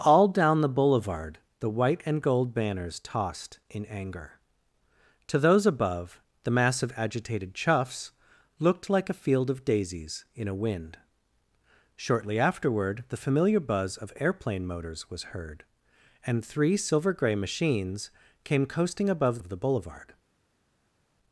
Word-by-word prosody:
All 155 +7 +9
down 155 -5 +4
the 145 - +3
Boulevard 105 - +1 0.2
the 115 - -2
white 125 +9 +2
and 150 -1 -1
gold 125 -3 +2
banners 100 -7 -3
tossed - - -6
in 105 0 -8
anger. 95 -8 -11 0.9
To 155 - +2
those 185 +8 +6
above, 90 - -1 0.2
the - - -3
mass 125 +1 +4
of 130 -2 -2
agitated 110 -3 -5
chuffs 130 +1 0 0.5
looked 175 +4 +1
like 195 -1 +2
a - - -10
field 135 -1 +2
of 130 -1 -7
daisies 90 -9 -2
in 115 -3 -7
a 95 - -4
wind. 95 -6 -5 1.0
Shortly 110 -2 -1
afterward 120 - +1
the - - -8
familiar 170 +10 +4
buzz 95 - -2
of 110 -2 -13
airplane 130 - -2
motors 85 -2 -9
was - - -9
heard, 80 -3 -13 0.6
and 120 -3 -1
three 150 - +2
silver 195 -2 +2
gray 110 -11 +1
machines 100 - -2 0.3
came 140 -2 +2
coasting 175 +7 -1
above 130 -11 +1
of 105 -7 -14
the 95 - -8
Boulevard. 130 +1 -4
120 Hz, 140 wpm, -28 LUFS, 95-155 Hz, 1.0 s, All